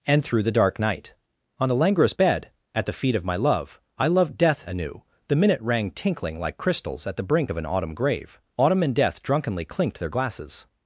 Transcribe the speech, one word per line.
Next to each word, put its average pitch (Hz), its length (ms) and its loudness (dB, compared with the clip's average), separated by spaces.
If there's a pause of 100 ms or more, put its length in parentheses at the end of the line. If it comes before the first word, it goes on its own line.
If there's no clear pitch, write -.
And 147 180 4
through 110 180 2
the 110 80 2
dark 107 280 4
night. 110 340 -4 (460)
On 131 100 0
the 127 60 2
languorous 160 380 4
bed, 151 380 0 (240)
At - 120 -2
the 104 80 -4
feet 127 220 0
of 87 100 -2
my 90 100 -2
love, 98 460 -2 (160)
I 135 100 0
loved 170 300 2
death 165 300 2
anew. 87 360 -6 (240)
The 143 80 0
minute 170 260 2
rang 110 300 0
tinkling 85 480 -4
like 80 180 -4
crystals - 480 -4
At 95 120 -6
the 107 60 -4
brink 143 280 0
of 82 80 -4
an 80 80 -4
autumn 82 300 -4
grave: 120 440 -4 (180)
Autumn 180 260 2
and 135 120 0
Death 117 280 0
drunkenly 113 420 -2
clinked - 340 -4
their 80 120 -4
glasses. 107 560 -6 (180)